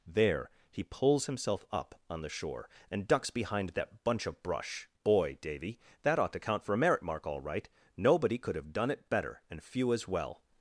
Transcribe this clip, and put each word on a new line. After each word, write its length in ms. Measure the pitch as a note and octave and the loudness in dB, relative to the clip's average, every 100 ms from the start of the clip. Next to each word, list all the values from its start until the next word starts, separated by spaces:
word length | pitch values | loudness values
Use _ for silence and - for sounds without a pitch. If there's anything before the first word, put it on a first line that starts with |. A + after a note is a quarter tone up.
| - | -2
There, 420 | E2 A2 D2+ - _ _ | 4 4 2 -4 _ _
he 120 | - | -10
pulls 420 | F#2+ - C3+ C#3+ - | -8 2 4 4 0
himself 380 | C3+ - G2 - | -4 -2 -4 -2
up 280 | G2+ - - _ | -6 -6 -18 _
on 120 | E2 | -6
the 80 | D#2 | -6
shore, 400 | - D#2+ A#1+ - - - | -6 -6 -6 -10 -18 -6
and 180 | G2+ G2 | -4 0
ducks 220 | C#3+ - | 0 0
behind 400 | A#2+ G2+ G#2 F#2+ | -6 -2 -2 -2
that 340 | G2 - - | -4 -6 -2
bunch 220 | - A#2 | -2 0
of 160 | F2+ D#2 | -2 -6
brush! 480 | F2+ D#2 - - - _ | -4 -4 -4 -10 -14 _
Boy, 340 | - G#2 D#2 C#2 | 4 6 4 -4
Davy; 380 | D#2 D2 E2+ A#2 - _ | -8 -6 -8 -10 -18 _
that 160 | C#3+ D#3+ | 0 2
ought 160 | F#2 | 0
to 60 | F2+ | -2
count 240 | - G#2 | -2 -2
for 100 | - | 0
a 40 | G#2 | 2
merit 260 | F3+ D3 | 4 2
mark, 240 | F2 D#2 - | -2 -6 -4
all 160 | C#2+ | -6
right. 260 | C#2 E2+ - _ _ - | -4 -6 -6 _ _ 0
Nobody 400 | G#2+ E3+ A#2 A#2+ | 4 4 4 0
could 180 | - E2 | -2 -6
have 160 | C#2+ | -4
done 200 | F2+ B2 | -2 -2
it 180 | - _ | -2 _
better, 320 | G#2+ C#2+ A1 _ | -2 -2 -10 _
and 140 | D#2+ | -14
few 280 | - B2 B2+ | -8 -2 2
as 160 | A#2 - | 0 0
well." 360 | F2+ C2+ - _ _ | -2 -2 -8 _ _